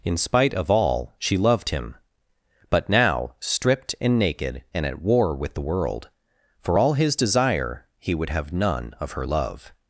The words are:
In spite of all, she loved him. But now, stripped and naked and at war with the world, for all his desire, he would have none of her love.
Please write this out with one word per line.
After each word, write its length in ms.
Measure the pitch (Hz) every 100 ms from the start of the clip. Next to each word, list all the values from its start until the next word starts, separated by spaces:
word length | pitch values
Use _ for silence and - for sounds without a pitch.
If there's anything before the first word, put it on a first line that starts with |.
In 140 | - 85
spite 360 | - 123 135
of 180 | - 85
all, 440 | 107 87 62 60 _
she 180 | - 95
loved 320 | 110 113 -
him. 260 | 71 58 - _ _ _ _ _ _ _
But 200 | 87 -
now, 460 | 107 120 64 60 _
stripped 560 | - - 123 120 - -
and 180 | 120 120
naked 460 | 95 71 69 62 _
and 120 | 87
at 160 | 71 65
war 340 | 87 120 92
with 220 | 69 71
the 60 | -
world, 480 | 71 92 71 55 - _ _ _ _ _
for 180 | - 90
all 160 | 131
his 220 | 143 156 -
desire, 720 | 110 123 131 85 60 64 _ _
he 160 | -
would 160 | 82 80
have 220 | 78 73
none 420 | 90 101 65 58 -
of 140 | 73
her 120 | -
love. 480 | 67 76 60 50 - _